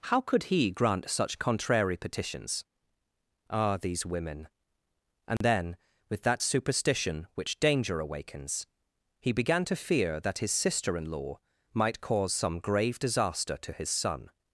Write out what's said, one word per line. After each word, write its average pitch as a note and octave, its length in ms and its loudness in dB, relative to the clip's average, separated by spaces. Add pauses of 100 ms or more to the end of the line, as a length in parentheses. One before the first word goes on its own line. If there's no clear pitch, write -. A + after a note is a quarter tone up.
How B3 140 4
could B3 240 2
He C#3 280 2
grant G2 380 2
such - 300 -2
contrary G#2+ 560 2
petitions?... - 680 -6 (880)
Ah, G#2+ 280 2
these F2 280 -2
women!" D#2+ 420 -4 (800)
And A2+ 180 0
then, F2+ 320 2 (320)
with - 140 -6
that A#2+ 200 2
superstition B2 960 0
which - 240 -6
danger B2+ 400 2
awakens, D2 680 -8 (560)
he B2 120 0
began E3 320 2
to F#3 100 0
fear F2 460 0
that G2 160 -2
his G#2+ 140 -2
sister - 440 0
in D#2+ 160 -4
law C#2 280 -6 (340)
might A2 280 0
cause G2+ 320 0
some E2+ 260 -2
grave G#2 380 2
disaster G2+ 600 0
to - 160 -10
his - 160 -6
son. C#2+ 420 -2 (220)